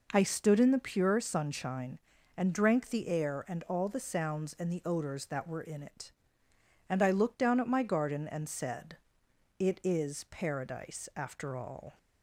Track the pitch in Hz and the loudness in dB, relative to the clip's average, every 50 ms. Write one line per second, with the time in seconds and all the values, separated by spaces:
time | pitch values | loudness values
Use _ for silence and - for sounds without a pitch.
0 | _ _ - 202 196 - - - - 214 208 208 247 254 269 262 - - - 202 | _ _ 4 4 4 4 0 2 6 6 8 8 8 6 6 4 0 -2 0 2
1 | 185 190 202 233 - - - 165 151 147 143 - - 131 127 131 127 127 - - | 4 4 4 2 0 0 -2 -2 -2 -2 -4 -6 -6 -6 -6 -6 -6 -8 -10 -12
2 | _ _ _ _ _ _ _ - 180 190 165 202 208 214 233 254 - - - 220 | _ _ _ _ _ _ _ 0 0 0 2 4 4 6 6 4 2 -2 -6 -4
3 | - - 175 165 151 143 143 139 - - 175 170 - - 185 175 185 202 214 262 | -2 0 0 0 0 0 -2 -4 -6 -6 -8 -8 -4 -4 -2 -2 -2 -2 -4 -6
4 | - - - 175 160 156 151 151 156 147 - - 175 170 170 180 _ 180 175 165 | -8 -4 -4 -2 -2 -2 -2 -4 -6 -8 -6 -6 -4 -4 -4 -4 _ -2 -2 -2
5 | 147 139 139 139 - _ 147 139 - 165 160 160 - - 156 143 143 - _ - | -2 -4 -6 -8 -8 _ -6 -6 -6 -6 -8 -8 -8 -8 -10 -10 -10 -14 _ -16
6 | - - _ _ _ _ _ _ _ _ _ _ _ _ _ _ _ _ 185 190 | -18 -18 _ _ _ _ _ _ _ _ _ _ _ _ _ _ _ _ 2 4
7 | 214 190 190 190 220 233 _ - 262 240 240 247 233 226 247 262 254 208 190 156 | 4 4 6 4 2 2 _ 0 2 4 4 2 2 2 0 0 0 0 0 0
8 | 151 147 147 143 151 - - 151 156 151 - - 156 127 117 127 151 160 165 - | 0 0 -2 -4 -4 -4 -4 -6 -6 -6 -6 -6 -4 -6 -6 -8 -10 -16 -20 -20
9 | _ _ _ _ _ _ _ _ _ _ _ _ 190 185 190 - - 185 180 165 | _ _ _ _ _ _ _ _ _ _ _ _ 2 2 2 2 0 0 2 2
10 | 151 143 143 - - _ - - 202 160 143 135 131 - 131 113 - - - - | 0 -2 -4 -10 -12 _ -8 -4 -2 -2 -2 -2 -6 -6 -8 -10 -10 -12 -12 -12
11 | - - _ - 139 - - - - 139 127 127 120 131 131 - - 143 - _ | -14 -10 _ -8 -8 -8 -8 -10 -8 -6 -6 -6 -8 -10 -12 -12 -14 -16 -18 _
12 | _ _ _ _ | _ _ _ _